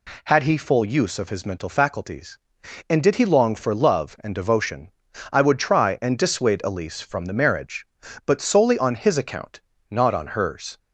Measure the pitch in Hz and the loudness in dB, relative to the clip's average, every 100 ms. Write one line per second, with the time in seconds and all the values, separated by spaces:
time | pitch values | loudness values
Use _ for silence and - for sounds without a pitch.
0 | - - - 156 139 156 - 127 104 147 | -20 -18 2 2 4 -2 2 0 2 0
1 | 101 - 95 95 104 92 92 - 143 - | -2 -4 -8 -8 -8 -8 -4 0 0 0
2 | - 73 80 - _ _ - - - 160 | -10 -14 -16 -20 _ _ -20 -20 0 4
3 | 170 202 226 147 117 107 - 107 143 90 | 4 4 4 4 4 0 -4 2 2 2
4 | 73 - 107 98 92 113 - 71 82 _ | -4 -10 -8 -6 0 0 0 -10 -16 _
5 | _ - - 135 143 139 - 190 104 95 | _ -20 -2 2 4 2 2 2 2 0
6 | 123 123 180 - 120 98 101 92 80 - | -2 0 -2 0 0 0 -2 -6 -8 -12
7 | - 98 90 104 143 85 67 - - _ | -10 -8 -6 0 0 0 -6 -14 -16 _
8 | - - - 143 - 202 233 240 127 120 | -20 -10 -2 -2 2 4 4 2 0 0
9 | 214 147 - 90 - - _ _ _ 104 | 0 0 -4 -10 -12 -20 _ _ _ 0
10 | 123 95 76 113 90 - - - _ | 2 0 -6 -2 -2 -4 -16 -16 _